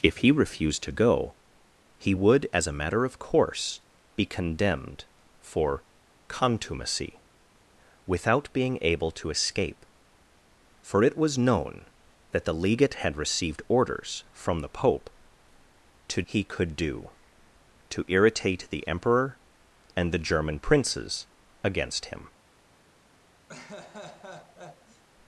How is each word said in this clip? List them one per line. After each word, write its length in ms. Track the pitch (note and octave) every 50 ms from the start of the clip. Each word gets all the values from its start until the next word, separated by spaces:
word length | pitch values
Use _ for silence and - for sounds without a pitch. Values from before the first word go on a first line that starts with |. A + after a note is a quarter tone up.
| -
If 140 | E2+ -
he 140 | - - B2
refused 500 | D3 D3+ G2+ - - - D#2+ D#2 D2 - -
to 80 | -
go, 440 | C#2+ - - A#2 E2+ C2+ - - - _ _ _ _ _ _ _ _ _ _ _ _
he 160 | _ - G2 G2
would, 340 | F#2 G2 G#2 B2 D3 - - -
as 140 | F2+ F2
a 60 | E2 C#2+
matter 300 | C#2+ D2 E2 G2+ A2+ B2+
of 160 | C3 - -
course, 640 | - - - D#3+ A2+ - - - - - - - _ _ _ _ _ _ _
be 100 | - G2+
condemned 800 | - - - F2+ E2 D#2+ D#2 G2+ G2+ E2+ C#2 C2 - - - - _ _ _ _ _ _ _
for 420 | - - - - D#2 C#2+ C#2 - - _ _ _ _ _ _ _ _ _
contumacy, 920 | - - C3 B2+ A#2 G#2+ - - - C2 A#1 - - - - - - - _ _ _ _ _ _ _ _ _ _ _ _ _ _ _ _ _
without 420 | - F#2 F2 - A2+ A#2 C#3+ - - -
being 240 | C3 B2+ C3 B2+ -
able 300 | - E2+ E2+ D#2 E2 E2
to 180 | - - - E2
escape; 560 | D2 - - - - - G2 D2+ - _ - _ _ _ _ _ _ _ _ _ _ _ _ _ _ _ _ _ _ _
for 240 | _ - - G2 A2
it 140 | D3 -
was 200 | E3 D#3 D#3 C#3
known 500 | B2+ A#2+ B2+ A#2 F2 C2+ - G1+ - - - _ _ _ _ _ _ _ _
that 140 | - E2+ -
the 80 | - E2
legate 420 | D#2+ F2+ G2 A2+ A#2 C#3 C3 -
had 220 | - - F2 D2
received 440 | D2 D2+ - - - F2+ D#2+ D2+ - -
orders 560 | - A2+ B2 B2 D2 - - - - - - - -
from 300 | _ - - - F2+ E2
the 80 | C#2+ -
pope 400 | - - - B2+ E2 C#2 - - - - - - _ _ _ _ _ - _ _ _ _ _ _ _ _ _
to 140 | - - -
he 200 | F2+ - - G#2+
could 340 | F#2+ _ - - F#2+ E2+ D2+
do 320 | - E2+ D2+ B1 - - - - _ _ _ _ _ - _ _ _ _ _ _ _ _ _
to 160 | - - D#2+ -
irritate 580 | F2+ F#2+ G#2 A2+ - - - G2 F#2 F2+ - -
the 180 | - D2 -
Emperor 520 | - E2 F2+ - A#2 A#2+ B2 C3 C3+ B2+ _ _ _ _ _ _ _ _ _ _ _ _
and 160 | F2+ F2 E2+
the 100 | D#2+ E2+
German 360 | D#2 - F2 D#2 D#2 D#2 D2+ D2
princes 680 | - - D3+ C#3+ A#2+ - - - G#1+ G1+ - - - _ _ _ _ _ _ _
against 440 | - G#2 F#2 E2 C2+ A#1 - - -
him. 220 | - - - - - _ _ _ _ _ _ _ _ _ _ _ _ _ _ _ _ _ _ _ _ _ _ _ _ E3 - - - G#3 F#3 - - - G#3 F#3+ D#3 - - - F#3+ F3 D3+ - - _ - F3 D#3 - _ _ _ - _ _ _ _ _ -